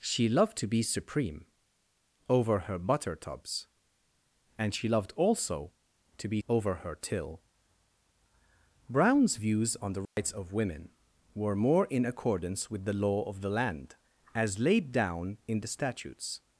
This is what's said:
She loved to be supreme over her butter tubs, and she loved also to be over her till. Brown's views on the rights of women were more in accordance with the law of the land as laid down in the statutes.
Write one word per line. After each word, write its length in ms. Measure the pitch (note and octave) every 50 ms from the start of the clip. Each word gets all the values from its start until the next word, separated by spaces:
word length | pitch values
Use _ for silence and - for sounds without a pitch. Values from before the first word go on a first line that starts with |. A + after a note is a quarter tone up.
| -
She 240 | - - - A#2
loved 300 | A2 A#2 D#3+ G#3+ - -
to 100 | - -
be 160 | G2+ A2+ A2+
supreme 640 | A2+ - - G2 - - - D3+ C3 E2+ D#2 D#2 - _ _ _ _ _ _ _ _ _ _ _ _ _ _ _ _ -
over 300 | B2+ B2+ A#2+ A2+ G#2+ G2
her 180 | - - G2 F2
butter 360 | F2 G2+ C3+ D3 - G2 D#2+
tubs, 540 | - - - C#2 B1+ _ - - - - _ _ _ _ _ _ _ _ _ _ _ _ _ _ _ _ _ _ -
and 160 | A2 G#2 -
she 140 | - - A2
loved 240 | A2+ A2 G2 - -
also 580 | - E3+ G#3 A#3 - - - F2 D2 D#2+ F2+ _ _ _ _ _ _ _ _ _
to 120 | - - G#2
be 120 | G#2+ G#2+ -
over 280 | - A#2 A#2 G#2 G2+ F2+
her 220 | E2 - F2 D2+
till. 440 | - - - A2+ F#2 D2 D2 E2 - _ _ _ _ _ _ _ _ _ _ _ _ _ _ _ _ _ _ _ _ _ _ _ _ _ _ _ _ _ -
Brown's 460 | A#2+ C#3 F3 A#3 C4+ D4 C4 G#3 -
views 400 | G#2 G#2 A2 G#2+ G#2+ A2+ A2+ -
on 140 | - - G2+
the 100 | F#2+ G2
rights 300 | G2 - _ G#2+ G2 -
of 220 | - G#2 F#2+ F2 G2
women 380 | A2 A2 F#2+ D#2+ D2+ - - _ _ _ _ _ _ _ _ _
were 220 | G#2 G#2 G#2 G2+
more 300 | G2+ G#2+ C3 D#3 F3+ G3
in 180 | - C#3 B2+ A#2+
accordance 680 | B2 B2 - - B2+ G#2 F2+ F2 F2 G2 - - -
with 140 | A2+ G2 F#2+
the 100 | G#2+ G2+
law 300 | G2+ G2+ G2+ G2+ G#2 -
of 160 | - G2+ G2
the 80 | G2 G2
land 480 | G2+ A2+ B2+ A#2 E2 C#2+ C2 - - _ _ _ _ _ _ - _
as 260 | A2+ A2+ G#2+ F#2+ G2+
laid 340 | A#2+ D#3+ G#3 A3+ E3+ C3+ B2
down 460 | B2 G#2+ F#2 E2+ E2+ F2 F#2+ G#2 - _
in 140 | - A2+ G#2+
the 80 | G#2
statutes. 760 | - - - D3 C3 A#2 - - - - _ - - - - _ _ _